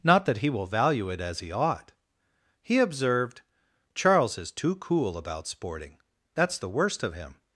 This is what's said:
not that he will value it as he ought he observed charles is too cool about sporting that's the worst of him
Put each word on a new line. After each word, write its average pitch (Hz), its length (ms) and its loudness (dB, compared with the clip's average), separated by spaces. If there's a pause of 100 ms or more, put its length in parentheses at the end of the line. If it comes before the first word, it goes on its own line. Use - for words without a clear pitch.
not 185 220 6
that 113 140 0
he 147 100 0
will 104 160 -2
value 110 440 0
it 90 120 -4
as 87 200 -6
he 82 100 -10
ought 127 400 -2 (720)
he 247 160 2
observed 131 640 0 (520)
charles 180 460 4
is 85 120 -10
too 185 260 -2
cool 143 380 0
about 80 300 -6
sporting 78 560 -10 (320)
that's 175 240 -2
the 95 120 -6
worst 156 340 -2
of 92 100 -6
him 80 220 -14 (200)